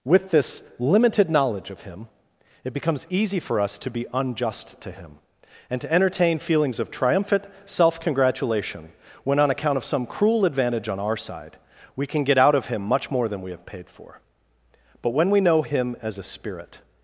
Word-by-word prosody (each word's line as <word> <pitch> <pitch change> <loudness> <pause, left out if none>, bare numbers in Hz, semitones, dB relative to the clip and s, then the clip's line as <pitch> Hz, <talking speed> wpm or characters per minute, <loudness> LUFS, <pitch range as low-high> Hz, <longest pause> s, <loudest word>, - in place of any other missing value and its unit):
With 185 +7 +3
this 150 -7 +2 0.2
limited 205 - +4
knowledge 135 - +1
of 95 - -13
him 100 +3 -13 0.6
it 130 - -6
becomes 160 +1 -3
easy 195 +1 0
for 155 - -2
us 100 -1 -2
to 130 - -6
be 120 -1 -5
unjust 125 -3 -4
to - - -10
him 85 -5 -17 0.5
and 125 0 -4
to - - -8
entertain 175 -1 +3
feelings 150 -7 0
of - - -4
triumphant 195 +9 +1 0.2
self 165 -4 +3
congratulation 125 - -1 0.3
when, 140 +2 +2
on 145 -1 +5
account 145 +1 0
of 135 - -2
some 125 - -2
cruel 210 - +2
advantage 120 - -1
on 95 -2 -3
our 105 +2 -2
side, - - -10 0.4
we 140 - -1
can 145 +1 -1
get 140 -1 +3
out 145 +3 +7
of 135 - -1
him 105 - -3
much 100 - -1
more 125 -3 +1
than 100 -3 -7
we 95 - -9
have 90 -1 -12
paid 90 -3 -13
for. - - -20 0.8
But 120 - 0
when 160 +9 +2
we 200 -1 +4
know 165 -4 +4
him 125 -5 -2
as 110 -3 -6
a 100 - -9
spirit - - -9
135 Hz, 195 wpm, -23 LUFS, 115-165 Hz, 0.8 s, out